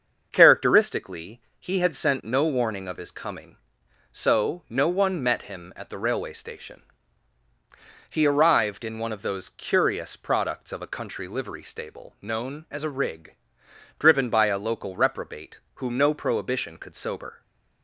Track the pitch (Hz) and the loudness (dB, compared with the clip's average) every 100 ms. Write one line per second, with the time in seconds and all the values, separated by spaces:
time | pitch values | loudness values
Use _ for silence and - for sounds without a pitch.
0 | _ _ _ - 165 135 127 180 214 117 | _ _ _ 8 10 10 6 4 4 -6
1 | - 87 85 120 _ _ - 180 175 139 | -6 -10 -10 -16 _ _ -4 0 0 0
2 | 151 135 110 131 160 127 117 101 92 90 | 0 0 0 0 2 0 -2 -2 -8 -8
3 | 87 - 107 90 80 - _ _ _ _ | -10 -10 -10 -10 -14 -20 _ _ _ _
4 | _ - 139 113 107 170 _ 127 151 180 | _ -2 2 4 2 -4 _ 0 0 2
5 | 196 180 123 117 - 92 87 - 101 98 | 0 0 -2 -2 -6 -14 -14 -14 -12 -4
6 | 113 113 82 78 - 78 - - _ _ | -2 -2 -4 -10 -12 -14 -16 -18 _ _
7 | _ _ _ _ _ _ _ - - - | _ _ _ _ _ _ _ -20 -20 -20
8 | _ 160 151 143 165 135 107 98 113 110 | _ 0 2 6 4 4 2 -4 -8 -6
9 | 113 104 107 95 - - - 190 147 95 | -6 -4 -4 -4 -8 -16 0 2 2 0
10 | 82 - - 120 92 76 - 90 87 - | -8 -12 -2 0 0 -4 -10 -10 -8 -8
11 | 110 - 92 117 110 80 - - 78 - | -8 -8 -6 -6 -8 -12 -12 -12 -12 -14
12 | - _ 104 113 127 143 160 143 151 135 | -18 _ -6 -4 -4 -10 -10 -6 -6 -2
13 | 123 82 80 _ _ _ _ - - _ | -4 -4 -18 _ _ _ _ -20 -20 _
14 | 156 139 123 110 107 98 107 113 98 92 | 4 6 2 2 2 0 -2 -4 -6 0
15 | 127 - 85 78 78 - _ - 127 120 | 0 0 -10 -10 -14 -20 _ -8 -6 0
16 | 147 151 135 113 101 123 - 80 - - | 0 2 -2 -2 -2 -4 -6 -12 -16 -10
17 | 117 98 - - _ _ _ _ | -8 -8 -10 -16 _ _ _ _